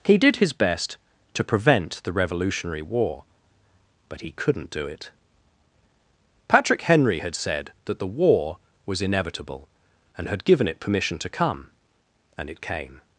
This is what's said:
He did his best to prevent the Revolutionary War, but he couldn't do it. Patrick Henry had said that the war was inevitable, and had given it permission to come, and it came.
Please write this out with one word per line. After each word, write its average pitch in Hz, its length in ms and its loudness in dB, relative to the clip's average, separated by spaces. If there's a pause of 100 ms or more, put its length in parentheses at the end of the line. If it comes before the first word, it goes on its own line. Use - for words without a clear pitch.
He 202 140 6
did 269 200 4
his 175 160 2
best - 440 -2 (360)
to - 100 -2
prevent 107 600 2
the - 80 -6
Revolutionary 87 720 -2
War, 82 440 -4 (840)
but 76 120 -14
he 80 100 -12
couldn't - 400 -4
do 73 160 -6
it. - 240 -14 (1400)
Patrick - 340 4
Henry 131 380 4
had 82 180 -6
said 73 360 -6 (120)
that - 160 -6
the 101 60 -4
war 98 520 2 (280)
was 95 160 -4
inevitable, 80 680 -4 (500)
and 85 100 -6
had 98 160 -4
given 147 220 6
it 80 140 -4
permission 92 400 -2
to - 80 -8
come, 87 400 -4 (680)
and 76 140 -10
it - 100 -14
came. 71 420 -10 (160)